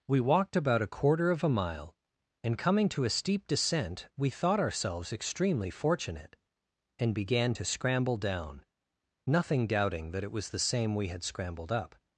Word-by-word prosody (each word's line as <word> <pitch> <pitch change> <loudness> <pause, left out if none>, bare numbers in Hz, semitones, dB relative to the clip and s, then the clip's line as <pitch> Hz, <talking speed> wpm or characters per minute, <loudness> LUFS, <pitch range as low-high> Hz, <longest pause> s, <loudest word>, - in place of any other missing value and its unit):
We 135 0 +4
walked 165 +11 +3
about 125 -10 +3
a 110 - 0
quarter 160 - +3
of 175 -3 0
a 165 - +4
mile, 85 - -2 0.5
and 115 0 -1
coming 195 +3 +3
to 140 - -2
a 120 - +1
steep 195 - 0
descent, 145 - 0
we 135 -1 +1
thought 185 - +1
ourselves 85 - -2
extremely 135 - -1
fortunate, 90 - -2 0.6
and 115 -2 +1
began 120 +4 +1
to 110 - -7
scramble 125 -1 +1
down, 90 - -5 0.6
nothing 150 -5 +2
doubting 100 -7 0
that 95 +2 -4
it 100 - -7
was 105 -4 -5
the - - -6
same 115 -4 +1
we 105 -2 -2
had 90 0 -9
scrambled 85 -2 -6
up. - - -3
115 Hz, 170 wpm, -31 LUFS, 95-150 Hz, 0.6 s, We